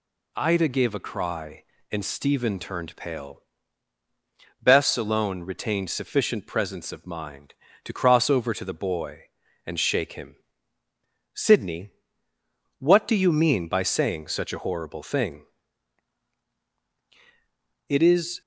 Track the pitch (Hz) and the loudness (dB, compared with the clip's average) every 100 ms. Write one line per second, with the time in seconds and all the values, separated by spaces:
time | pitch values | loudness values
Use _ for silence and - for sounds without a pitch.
0 | _ _ _ - 147 170 160 131 120 101 | _ _ _ -4 0 2 2 2 0 -2
1 | - 107 87 85 78 73 _ _ _ 104 | -8 -4 -4 -4 -8 -14 _ _ _ -6
2 | - - 139 139 120 95 - 90 82 - | -6 -4 0 0 0 -2 -6 -8 -8 -10
3 | 87 80 69 69 _ _ _ _ _ _ | -10 -8 -10 -16 _ _ _ _ _ _
4 | _ _ _ _ _ _ 120 139 - - | _ _ _ _ _ _ 6 6 6 -2
5 | 107 110 104 92 87 92 - 104 92 - | 0 0 0 -4 -8 -6 -4 -4 -4 -8
6 | 98 147 - 113 - 113 98 95 - 80 | -2 -2 0 -6 -4 -4 -4 -6 -10 -12
7 | 90 82 78 69 71 - _ - - - | -8 -8 -8 -12 -20 -20 _ -18 -12 2
8 | 127 123 - 131 117 107 95 80 95 90 | 4 4 4 0 0 -4 -6 -4 -2 -2
9 | 76 78 - _ _ _ - 87 - 95 | -4 -10 -20 _ _ _ -10 -4 -2 -2
10 | 82 - 69 73 _ _ _ _ _ _ | -4 -10 -14 -18 _ _ _ _ _ _
11 | _ _ _ - - 202 95 82 101 _ | _ _ _ -6 4 4 4 -8 -10 _
12 | _ _ _ _ _ _ _ _ 131 202 | _ _ _ _ _ _ _ _ 4 4
13 | - 208 185 151 160 107 85 95 95 - | 6 2 4 4 4 2 0 -2 -2 0
14 | 131 82 78 - 90 85 101 87 80 80 | 0 -2 -6 -6 -6 -4 -4 -4 -6 -10
15 | - 143 101 73 - _ _ _ _ _ | -4 -2 -2 -6 -20 _ _ _ _ _
16 | _ _ _ _ _ _ _ _ _ _ | _ _ _ _ _ _ _ _ _ _
17 | _ _ - _ _ _ _ _ _ 143 | _ _ -20 _ _ _ _ _ _ 4
18 | 170 175 160 - | 6 4 0 -10